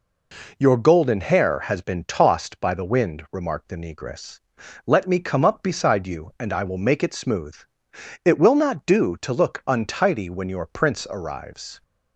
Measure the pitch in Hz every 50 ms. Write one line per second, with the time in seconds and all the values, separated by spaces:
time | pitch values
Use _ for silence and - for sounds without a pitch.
0 | _ _ _ _ _ _ - - - - - _ 139 135 127 120 110 156 170 175
1 | 156 123 110 98 92 - 175 185 131 85 71 - - - 127 92 - - 95 87
2 | 85 - - - 170 131 85 82 - - - _ - 90 82 87 92 87 120 131
3 | 113 87 78 78 80 _ - 95 87 85 76 71 _ _ 98 85 82 82 78 -
4 | - - - - - - - _ _ _ _ _ - - - - _ - 135 185
5 | - 185 180 180 175 - - 135 147 196 214 _ - 190 165 - - 147 113 101
6 | 92 92 87 80 80 - _ _ - 101 90 87 98 92 92 92 98 117 147 143
7 | - 165 - - - 127 113 90 76 73 - - - _ _ _ _ _ _ -
8 | - - - - _ 180 160 - 160 220 277 294 302 285 233 151 _ - 185 220
9 | 156 95 87 - - - 123 139 175 127 - - _ - 131 117 110 - - -
10 | 180 202 160 107 95 87 90 92 95 92 92 90 82 _ _ - 160 151 - -
11 | - - - 101 82 76 69 65 - - - - - - - - _ _ _ _
12 | _ _ _